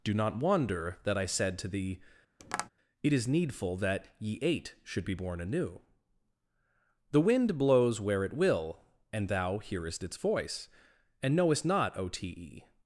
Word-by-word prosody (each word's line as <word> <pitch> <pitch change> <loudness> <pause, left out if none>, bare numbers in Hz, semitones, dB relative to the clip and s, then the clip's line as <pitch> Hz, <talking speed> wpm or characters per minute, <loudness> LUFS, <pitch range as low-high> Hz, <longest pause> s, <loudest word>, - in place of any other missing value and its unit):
Do 105 - 0
not 110 0 +1
wonder 100 - +1
that 100 -1 +1
I 95 - 0
said 90 +1 0
to 105 - -5
thee, 95 -1 -5 1.0
It 145 +1 +3
is 125 -4 +3
needful 130 - 0
that 95 -1 -1
ye 110 0 -5
eight - - 0
should - - -5
be 95 - -3
born 90 -1 -6
anew. 85 - -3 1.3
The 150 +1 +7
wind 235 - +4
blows 125 -5 +6
where 100 -1 +1
it 95 - -5
will, 135 - +2 0.3
and 105 -3 -2
thou 95 -1 0
hearest 95 -6 -6
its - - -7
voice, - - -2 0.5
and 135 +3 +3
knowest 170 -5 +4
not 190 +4 +2
o 95 -1 -4
T 95 +1 -6
E 85 -4 -14
105 Hz, 165 wpm, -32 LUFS, 95-135 Hz, 1.3 s, The